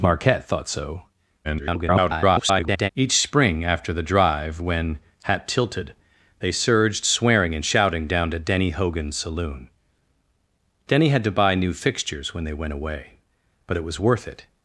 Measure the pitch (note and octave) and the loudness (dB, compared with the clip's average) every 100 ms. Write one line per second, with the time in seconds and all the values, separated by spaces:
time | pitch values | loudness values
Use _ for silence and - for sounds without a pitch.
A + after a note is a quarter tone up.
0 | F#2 E2+ C3 B2 - D#2 C#2 - C#2+ F2 | 0 2 2 0 -2 -6 -6 -8 -8 -12
1 | _ _ _ _ D#2 D2+ C#2+ F2 E2 F#2 | _ _ _ _ -4 -4 -2 -4 0 2
2 | F2+ D#2+ F#2+ F2 - F#2+ F2 G2 G2+ - | 2 2 4 4 2 0 0 0 -2 0
3 | C3 - - C#3+ A#2+ E2 E2+ E2 - E2+ | 0 0 2 2 2 2 0 -2 -2 -4
4 | E2 G2 F2+ D2 D#2 D#2+ F2 E2 E2 D#2 | 2 4 4 2 -4 -6 -2 -2 -2 -4
5 | _ _ - F#2 - - A2+ - D#2+ - | _ _ -4 -4 -2 -2 -2 -4 -10 -16
6 | _ _ _ _ F#2 - - A2+ A2 G2+ | _ _ _ _ -4 -2 2 4 2 0
7 | - - A#2+ A2 F2 D#2+ - A2+ G2 E2+ | -2 2 4 4 2 -2 0 2 2 0
8 | D2+ F2 E2 E2 D#2+ F#2+ F#2 D#2+ F2+ E2 | -2 0 0 -2 -2 0 0 0 -2 -2
9 | D2 - F2 E2 E2 C#2 B1+ _ _ _ | -6 -6 -6 -4 -6 -8 -16 _ _ _
10 | _ _ _ _ _ _ _ _ - C#3 | _ _ _ _ _ _ _ _ 0 4
11 | D#3+ C3+ G#2+ G2 G2 F#2 F#2 E2+ C#3+ - | 4 4 2 4 4 4 0 0 -2 -2
12 | - D2 C#2 F2 D#2 D2+ D#2+ C#2+ D#2 D2+ | -8 -8 -8 -6 -6 -4 -6 -4 -6 -8
13 | - _ _ _ _ _ - F2 D#2+ D2 | -12 _ _ _ _ _ -6 -4 -4 -2
14 | G#2 A#2+ - - - _ | 0 0 -2 -18 -20 _